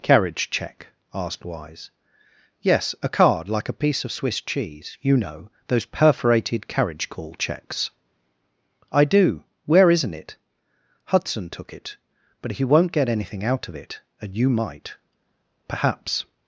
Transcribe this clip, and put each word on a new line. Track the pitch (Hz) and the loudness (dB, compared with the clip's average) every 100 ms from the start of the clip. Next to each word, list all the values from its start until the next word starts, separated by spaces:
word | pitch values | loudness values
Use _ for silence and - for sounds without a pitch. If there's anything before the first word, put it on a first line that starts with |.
"Carriage | - 131 90 80 - | 6 4 4 -4 -6
check?" | - 85 _ - _ _ | -6 -8 _ -20 _ _
asked | 98 87 - | -8 -6 -8
Wise. | 90 82 78 80 - _ _ _ _ _ _ _ | -10 -10 -12 -16 -20 _ _ _ _ _ _ _
"Yes, | 190 135 - - | 2 2 0 -6
a | 135 | -4
card | - 165 92 85 | 4 4 4 -2
like | 107 - | -4 -4
a | |
piece | - 151 143 | -2 -2 -2
of | 120 | -6
Swiss | - 131 - | -4 -4 -4
cheese, | - 147 95 76 - - | -6 -6 -6 -10 -16 -4
you | 135 | 2
know | 135 87 78 101 _ - | 2 2 -8 -18 _ 0
those | 123 | 0
perforated | - - 156 - 120 117 - 117 - | 0 4 4 4 2 2 0 -6 -4
carriage | - 98 80 - | -2 -2 -4 -10
call | - 80 | -8 -10
checks?" | 80 - 67 _ - - _ _ _ _ _ _ _ _ _ _ | -8 -8 -8 _ -8 -8 _ _ _ _ _ _ _ _ _ _
"I | 143 | 2
do. | 147 202 175 82 _ _ | 4 4 4 0 _ _
Where | - 170 180 | 2 6 6
isn't | 170 117 | 4 0
it?" | 80 - - _ _ _ _ _ _ | -8 -14 -20 _ _ _ _ _ _
"Hudson | - 190 - - 87 | 0 0 0 -8 -8
took | - 90 | -10 -14
it. | - - - _ _ _ _ | -14 -16 -18 _ _ _ _
But | 123 | -8
he | 101 | -4
won't | 127 151 180 | 4 4 4
get | 156 123 | 0 0
anything | 110 101 98 | 0 -4 -4
out | 107 131 - | -2 -4 -6
of | |
it, | 78 73 - _ _ | -12 -14 -18 _ _
and | 101 | -8
you | 98 131 | 0 2
might." | 113 104 73 - - _ _ _ _ _ _ - | 2 -2 -8 -16 -18 _ _ _ _ _ _ -10
"Perhaps. | - 135 - - - - _ | -2 -2 -2 -8 -8 -10 _